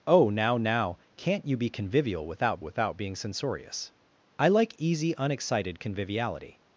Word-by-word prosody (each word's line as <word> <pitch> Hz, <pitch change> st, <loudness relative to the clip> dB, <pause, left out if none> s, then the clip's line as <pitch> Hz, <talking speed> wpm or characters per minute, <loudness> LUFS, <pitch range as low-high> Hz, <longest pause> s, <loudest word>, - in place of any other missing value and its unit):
"Oh, 175 Hz, -8 st, +8 dB
now, 110 Hz, +3 st, +2 dB
now, 110 Hz, -5 st, +1 dB, 0.2 s
can't 190 Hz, +1 st, -1 dB
you 135 Hz, -3 st, 0 dB
be 120 Hz, -1 st, -1 dB
convivial 100 Hz, -, 0 dB
without 80 Hz, 0 st, -1 dB
without -, -, -2 dB
being 95 Hz, -2 st, -6 dB
censorious? 100 Hz, 0 st, -5 dB, 0.5 s
I 155 Hz, -, +7 dB
like 225 Hz, +4 st, +5 dB
easy, 165 Hz, +1 st, +1 dB
unexcited 105 Hz, -, -1 dB
conviviality. 105 Hz, +2 st, -5 dB
115 Hz, 140 wpm, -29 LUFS, 100-150 Hz, 0.5 s, Oh